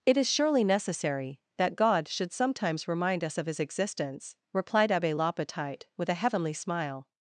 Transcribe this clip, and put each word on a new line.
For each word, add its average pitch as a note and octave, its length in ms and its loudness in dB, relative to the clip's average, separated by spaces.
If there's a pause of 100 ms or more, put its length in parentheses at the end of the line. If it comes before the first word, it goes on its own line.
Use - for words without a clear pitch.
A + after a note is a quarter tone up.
"It B3+ 120 8
is C4+ 120 2
surely D4 340 4
necessary D#3 760 0 (160)
that F3+ 180 0
God G3 320 4
should - 260 -4
sometimes G#3+ 540 -2
remind F3 360 0
us D#3 140 -4
of D#3 80 -4
his D#3+ 140 -4
existence," D3+ 760 -4 (160)
replied G#3+ 380 2
Abbé E3+ 260 2
Lapetite, D#3 680 -2 (120)
with F3 140 -2
a F3+ 60 0
heavenly F3 380 0
smile. D3 540 -4 (180)